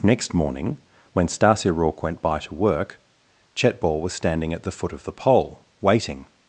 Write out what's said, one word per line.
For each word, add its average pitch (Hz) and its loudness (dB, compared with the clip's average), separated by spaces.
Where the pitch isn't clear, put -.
Next 110 2
morning, 78 -2
when 90 2
Stasia 104 2
Rourke 80 -2
went 82 -6
by 78 -2
to - -12
work, 90 -2
Chet - 0
Ball 78 0
was 90 -6
standing 80 -2
at 85 -10
the 90 -6
foot - -8
of - -16
the - -10
pole, 85 0
waiting. 98 0